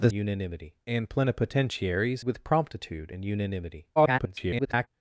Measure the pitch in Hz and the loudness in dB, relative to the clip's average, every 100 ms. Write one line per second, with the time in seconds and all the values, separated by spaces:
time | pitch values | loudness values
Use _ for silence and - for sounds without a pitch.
0 | 120 101 104 98 95 85 80 _ - 117 | 4 4 -2 -2 -4 -8 -12 _ -4 -2
1 | 110 - 131 - 117 139 131 - 92 90 | 0 0 0 0 0 0 0 -2 0 0
2 | 117 127 120 123 - 156 151 - - 80 | 0 0 -4 -4 2 2 2 -8 -10 -10
3 | 78 92 98 104 101 95 85 82 - 156 | -10 -8 -4 -2 -2 -4 -6 -12 -2 4
4 | 151 127 110 - 90 113 139 117 - _ | 4 4 0 -4 -2 0 0 0 -2 _